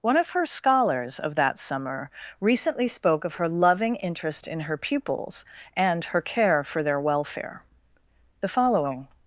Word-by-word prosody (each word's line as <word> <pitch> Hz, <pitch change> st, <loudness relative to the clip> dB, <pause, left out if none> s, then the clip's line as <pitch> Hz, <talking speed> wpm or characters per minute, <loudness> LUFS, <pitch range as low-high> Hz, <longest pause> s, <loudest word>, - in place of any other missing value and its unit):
One 240 Hz, +6 st, +3 dB
of 340 Hz, 0 st, +1 dB
her 355 Hz, -2 st, 0 dB
scholars 245 Hz, -, +3 dB
of 155 Hz, -1 st, -5 dB
that 135 Hz, -4 st, +1 dB
summer 135 Hz, -1 st, -2 dB, 0.3 s
recently 245 Hz, +5 st, +3 dB
spoke 180 Hz, -8 st, +1 dB
of 170 Hz, -, -6 dB
her 170 Hz, -2 st, -2 dB
loving 180 Hz, +7 st, +3 dB
interest 165 Hz, -4 st, -3 dB
in 160 Hz, 0 st, -6 dB
her 155 Hz, 0 st, -4 dB
pupils 285 Hz, -, -3 dB, 0.3 s
and 180 Hz, -3 st, +1 dB
her 175 Hz, 0 st, -1 dB
care 190 Hz, -8 st, +2 dB
for 155 Hz, +2 st, -4 dB
their 145 Hz, -1 st, -1 dB
welfare. 145 Hz, -1 st, -3 dB, 0.8 s
The 195 Hz, -, -2 dB
following 170 Hz, -, 0 dB
170 Hz, 155 wpm, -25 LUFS, 150-230 Hz, 0.8 s, One